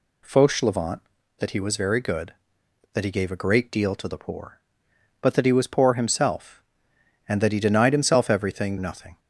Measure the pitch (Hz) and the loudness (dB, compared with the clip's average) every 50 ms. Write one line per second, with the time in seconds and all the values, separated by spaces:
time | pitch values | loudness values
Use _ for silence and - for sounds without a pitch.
0 | _ _ _ _ _ - - 135 139 143 - - 135 110 98 95 82 82 - - | _ _ _ _ _ 2 4 4 6 6 4 0 -2 -2 -2 -2 -4 -6 -8 -10
1 | _ _ _ _ _ _ _ _ 107 - - 104 95 104 107 - 98 95 107 123 | _ _ _ _ _ _ _ _ -8 -6 -4 -4 -4 -4 -4 -2 -2 -2 -2 -2
2 | 123 - 87 80 82 - _ _ _ _ _ _ _ _ _ _ _ _ _ 110 | -2 -4 -4 -4 -6 -10 _ _ _ _ _ _ _ _ _ _ _ _ _ -4
3 | 95 101 90 104 95 90 92 87 - 117 117 123 120 _ - 110 101 98 92 - | -4 -2 -2 -2 -4 -4 -6 -6 0 2 2 2 2 _ -4 -2 -2 -2 -2 -4
4 | - 87 - - - - 87 - - - - _ _ _ _ _ _ _ _ _ | -8 -10 -10 -10 -10 -12 -12 -12 -14 -16 -20 _ _ _ _ _ _ _ _ _
5 | _ _ _ _ - 135 - - 127 131 123 127 120 - - - 135 127 120 120 | _ _ _ _ -2 0 0 2 2 4 2 2 2 0 2 4 4 4 4 2
6 | 117 110 - - 151 123 80 - - - - _ _ _ _ _ _ _ _ _ | -2 -2 0 0 0 -2 -2 -4 -12 -20 -20 _ _ _ _ _ _ _ _ _
7 | _ _ _ _ _ - 104 101 110 104 104 104 104 107 104 107 117 131 143 143 | _ _ _ _ _ -4 -2 0 0 0 0 0 0 2 4 4 4 4 2 0
8 | 139 - - 123 120 - 110 95 104 98 - - 104 98 98 95 92 87 82 - | 0 2 2 2 2 2 -2 0 0 -6 -4 -4 -6 -6 -4 -6 -8 -8 -10 -12
9 | - 87 85 _ _ | -18 -20 -20 _ _